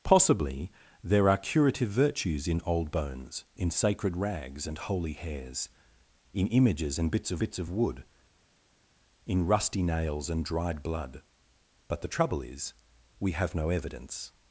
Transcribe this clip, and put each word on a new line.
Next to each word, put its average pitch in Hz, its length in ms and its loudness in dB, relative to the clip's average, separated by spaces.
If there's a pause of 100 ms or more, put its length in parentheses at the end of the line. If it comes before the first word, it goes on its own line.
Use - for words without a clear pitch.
Possibly 87 680 4 (320)
there 98 260 6
are 98 80 6
curative 139 520 2
virtues 101 580 0
in 82 180 0
old 85 260 0
bones, 65 540 -6 (100)
in 85 160 0
sacred 101 460 0
rags 73 500 -6
and 78 100 -6
holy 85 360 -4
hairs, 67 560 -8 (640)
in 95 140 2
images 85 520 4
and 82 120 2
bits 104 200 -2
of 87 120 -2
bits 104 200 -2
of 87 120 -4
wood, 92 340 -2 (1200)
in 92 200 2
rusty 101 360 2
nails 80 480 -2
and 80 140 0
dried 82 380 -2
blood, 71 400 -6 (680)
but - 140 -4
the 143 60 -6
trouble 127 340 0
is 64 320 -10 (460)
we 98 120 0
have 87 220 -2
no 80 160 0
evidence. - 600 -6 (180)